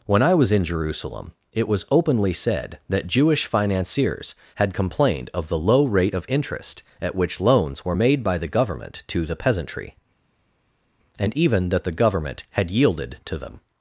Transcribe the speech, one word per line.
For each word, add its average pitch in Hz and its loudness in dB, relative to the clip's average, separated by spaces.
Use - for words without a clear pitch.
When 101 4
I 165 4
was 135 4
in 101 4
Jerusalem 78 -6
it 113 -2
was 101 0
openly 127 2
said - -4
that 92 -2
Jewish 143 2
financiers 101 0
had 101 0
complained 92 0
of 80 -4
the 85 0
low 113 4
rate 98 2
of 90 -4
interest - -4
at 90 -4
which 90 0
loans 92 2
were 90 -2
made 123 2
by 92 0
the 82 -4
government 69 -4
to 82 -2
the 80 -4
peasantry, 85 -4
and 104 -2
even 113 2
that 90 0
the 90 -2
government 82 0
had 92 -2
yielded 85 0
to 82 -6
them. 60 -14